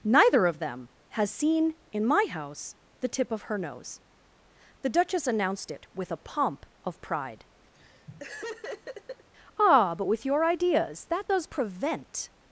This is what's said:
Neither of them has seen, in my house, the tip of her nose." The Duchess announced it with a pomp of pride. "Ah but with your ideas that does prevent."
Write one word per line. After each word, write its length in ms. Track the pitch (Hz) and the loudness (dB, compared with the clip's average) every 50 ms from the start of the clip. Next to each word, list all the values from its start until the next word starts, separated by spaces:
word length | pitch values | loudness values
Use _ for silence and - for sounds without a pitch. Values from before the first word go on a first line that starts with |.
| - | 2
Neither 420 | 214 226 285 403 480 302 233 185 | 6 6 8 8 8 6 6 4
of 140 | 175 156 147 | 4 0 0
them 300 | 165 143 120 127 123 - _ _ _ _ | -6 -6 -6 -10 -14 -18 _ _ _ _
has 220 | - 226 208 208 | -2 -2 0 0
seen, 440 | - - 294 311 320 320 320 320 311 _ _ _ | 0 0 2 2 2 2 2 0 0 _ _ _
in 140 | - 208 214 | -4 -2 0
my 200 | 233 294 381 453 | 2 2 2 2
house, 500 | 302 175 160 147 143 147 - - - - _ _ _ _ _ | 0 -4 -8 -10 -10 -10 -10 -12 -12 -12 _ _ _ _ _
the 60 | - | -6
tip 240 | 240 - - 254 - | -6 -2 -4 -4 -4
of 120 | 226 208 - | -4 -8 -6
her 140 | - 214 | -6 -6
nose." 440 | 202 175 147 120 120 - - - - _ _ _ _ _ _ _ _ _ _ _ _ - - _ _ | -4 -4 -8 -10 -12 -14 -16 -16 -16 _ _ _ _ _ _ _ _ _ _ _ _ -20 -20 _ _
The 80 | - 269 | -6 0
Duchess 380 | 220 339 359 - - 349 - | 2 2 2 2 -2 -2 0
announced 420 | 262 220 214 196 185 196 - - - | 0 0 0 0 0 -2 -4 -6 -8
it 180 | 147 - - - - | -10 -14 -14 -12 -8
with 180 | 180 185 - | -8 -6 -6
a 60 | 175 | -6
pomp 480 | - _ - - 294 277 196 139 - - - _ _ - | -10 _ -8 -2 0 0 0 -2 -6 -14 -20 _ _ -10
of 160 | 185 165 - | -10 -10 -10
pride. 440 | - - 175 151 135 127 113 - - _ _ _ _ _ _ _ - - - - _ - - - 285 - - - - 453 440 - - - 427 - _ - 523 415 - - 539 - - _ _ - - - _ - | -8 -6 -6 -6 -6 -8 -12 -16 -20 _ _ _ _ _ _ _ -20 -20 -20 -20 _ -20 -16 -16 -16 -14 -12 -10 -10 -10 -10 -10 -10 -12 -12 -10 _ -14 -14 -14 -14 -14 -16 -16 -16 _ _ -20 -20 -14 _ 4
"Ah 360 | 415 392 302 240 202 175 170 | 6 8 8 8 6 4 0
but 120 | 170 196 | -2 0
with 180 | 170 220 - - | 0 0 0 0
your 200 | 269 277 302 320 | 0 0 2 2
ideas 600 | 330 349 - 359 359 339 214 160 - 151 - - | 2 2 2 2 2 4 2 2 0 -6 -12 -6
that 220 | - 339 370 415 | -4 -4 -4 0
does 200 | - 392 370 311 | 0 0 0 0
prevent." 840 | - - - 240 208 185 180 220 311 277 151 127 _ - - - - _ _ _ _ | -2 -4 -4 -4 -4 -4 -4 -4 -4 -4 -4 -8 _ -10 -10 -10 -10 _ _ _ _